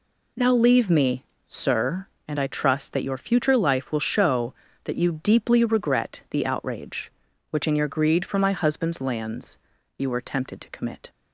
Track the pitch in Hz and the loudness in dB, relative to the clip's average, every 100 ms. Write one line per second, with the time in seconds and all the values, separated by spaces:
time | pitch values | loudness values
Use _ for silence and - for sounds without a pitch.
0 | _ _ _ - 247 247 240 247 202 160 | _ _ _ -2 2 4 6 4 4 2
1 | 131 127 _ _ _ - - 117 123 180 | 2 -2 _ _ _ -4 0 2 0 -4
2 | 190 _ - 143 139 - 139 131 - 135 | -10 _ -8 -4 -4 0 0 0 -2 -4
3 | 135 131 - 240 254 262 160 131 - 151 | -4 -6 0 0 2 2 2 0 -2 -4
4 | - - 175 127 117 - _ _ - - | -2 0 2 2 -2 -8 _ _ -8 0
5 | 175 156 208 226 - 240 226 220 156 123 | 0 0 2 2 4 2 4 0 0 -2
6 | - - _ 147 131 131 127 110 76 - | -2 -12 _ -4 -2 -4 -6 -8 -10 -12
7 | - _ _ _ _ 151 160 151 151 156 | -14 _ _ _ _ -4 0 0 0 0
8 | 156 165 - 196 196 190 156 - 170 165 | 2 2 0 0 0 2 0 0 -4 -2
9 | 131 117 110 104 - - _ _ _ - | -4 -4 -4 -8 -12 -20 _ _ _ -6
10 | 135 123 - 135 127 - - - 117 - | -4 -4 -4 -6 -6 -10 -14 -8 -8 -8
11 | - _ _ | -18 _ _